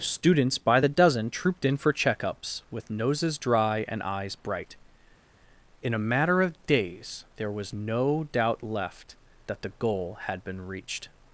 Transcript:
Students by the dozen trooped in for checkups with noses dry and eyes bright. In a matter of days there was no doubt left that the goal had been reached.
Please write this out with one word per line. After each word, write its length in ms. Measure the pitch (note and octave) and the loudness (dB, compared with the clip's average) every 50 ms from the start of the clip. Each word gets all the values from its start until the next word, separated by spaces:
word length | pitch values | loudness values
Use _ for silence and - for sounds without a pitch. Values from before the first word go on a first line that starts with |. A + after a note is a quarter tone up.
| - | -6
Students 540 | - - - - E3+ F3+ D3 B2+ B2+ - | -8 -8 4 4 6 6 6 4 2 0
by 240 | - _ A2+ A#2+ C3 | 0 _ 4 6 6
the 80 | C3+ | 6
dozen 420 | C#3+ C#3+ - F3+ E3+ C3 A2+ G#2+ A#2 | 4 6 6 6 6 6 2 -2 -4
trooped 360 | - - - F#3 F3+ _ - | -6 0 0 0 0 _ 0
in 120 | C3+ C#3 | 0 0
for 160 | C#3 - D3+ | 4 2 2
checkups 680 | C#3+ - - C3+ G#2+ - - F#2+ - _ - - - - _ _ | 2 4 0 0 0 0 -4 -6 -6 _ -10 -12 -12 -12 _ _
with 180 | - A#2 - - | -10 -10 -8 -6
noses 480 | G#2+ G#2+ A2 C3 D3 D3 E3+ D#3+ D3+ | -4 -2 0 0 0 0 -2 -4 -4
dry 480 | - - B2+ A#2 A2+ A2 A2 G#2+ A2 G#2+ - | -2 0 2 4 4 4 2 0 -2 -2 -4
and 120 | - G#2+ | -6 -6
eyes 360 | - F#2+ G2 G2 G2 G2 - | -4 -4 -4 -4 -4 -6 -10
bright. 400 | - - G2 G2+ - F#2 _ - - - - - _ _ _ - _ _ _ _ _ - - - _ _ _ - _ | -8 -4 -4 -4 -4 -6 _ -16 -20 -20 -20 -20 _ _ _ -20 _ _ _ _ _ -20 -20 -20 _ _ _ -20 _
In 120 | - B2+ A#2 | -4 -2 -2
a 40 | G#2+ | 0
matter 440 | G#2+ A2+ A#2+ C3+ D3+ E3+ F3+ F#3 | 0 0 2 2 2 2 4 2
of 120 | F#3 F3+ D#3+ _ - | 2 0 -2 _ -2
days 560 | - D3 B2 G2 F2 F2 G2+ A2+ - - - - _ _ | 0 2 2 2 -2 -8 -14 -14 -14 -14 -16 -16 _ _
there 140 | - A2 G#2 | -6 -6 -4
was 220 | G#2 G#2 G2+ - | -4 -6 -8 -8
no 540 | - G#2 G#2+ A2 A2+ A#2+ C3 C#3 D3 D#3+ D#3+ D3 | -8 -8 -4 -2 -2 0 0 0 0 -2 -4 -2
doubt 260 | - B2 A2+ A2+ A#2 - | -2 0 0 0 -2 -2
left 540 | - G#2+ A2 G#2 F#2+ F2 - - - - - _ _ _ _ _ _ | -6 -6 -4 -4 -6 -6 -8 -16 -20 -20 -20 _ _ _ _ _ _
that 160 | - G#2 - | -10 -8 -8
the 80 | - G2 - - | -8 -12 -6 -2
goal 400 | A#2+ A2+ G#2 F#2+ F2+ F2 - - - | -2 -2 0 -2 -4 -6 -8 -8 -8
had 180 | - F#2+ F#2 - | -8 -8 -6 -8
been 220 | F#2+ F#2 F#2+ F#2 | -10 -10 -10 -10
reached. 440 | F#2 F#2+ F#2 - - - - - - _ _ - _ | -10 -10 -10 -10 -10 -10 -10 -12 -16 _ _ -20 _